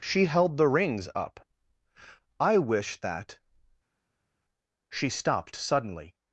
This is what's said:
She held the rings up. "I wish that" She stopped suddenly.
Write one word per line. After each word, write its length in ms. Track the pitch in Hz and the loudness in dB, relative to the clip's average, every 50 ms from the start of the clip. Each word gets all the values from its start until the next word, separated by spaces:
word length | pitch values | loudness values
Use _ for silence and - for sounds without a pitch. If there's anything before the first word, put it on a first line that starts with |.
She 240 | - - - 190 190 | -6 0 2 2 2
held 320 | 165 147 175 180 175 151 | 4 4 2 2 2 4
the 100 | 139 156 | 4 4
rings 400 | 143 131 156 202 165 117 101 90 76 - | 4 4 4 2 0 -2 -4 -6 -6 -6
up. 300 | 98 92 - _ - - _ _ _ _ _ _ _ _ _ _ - - - - _ _ _ _ _ | -6 -6 -6 _ -20 -20 _ _ _ _ _ _ _ _ _ _ -20 -20 -20 -20 _ _ _ _ _
"I 180 | 147 190 220 | 2 4 4
wish 420 | 202 151 113 113 101 98 - - - | 4 4 4 0 0 0 -4 -10 -8
that" 380 | - 95 85 82 104 - - _ _ _ _ _ _ _ _ _ _ _ _ _ _ _ _ _ _ _ _ _ _ _ _ _ _ _ _ _ _ _ | -6 -6 -6 -6 -10 -12 -20 _ _ _ _ _ _ _ _ _ _ _ _ _ _ _ _ _ _ _ _ _ _ _ _ _ _ _ _ _ _ _
She 200 | - - 147 131 | -6 -4 -4 -4
stopped 460 | - - - 160 135 92 - - - | -4 -2 -2 -2 -2 -2 -4 -8 -14
suddenly. 600 | - - - 147 143 113 107 87 80 76 85 _ _ _ _ | -12 -4 -2 -2 -2 -2 -4 -12 -12 -14 -16 _ _ _ _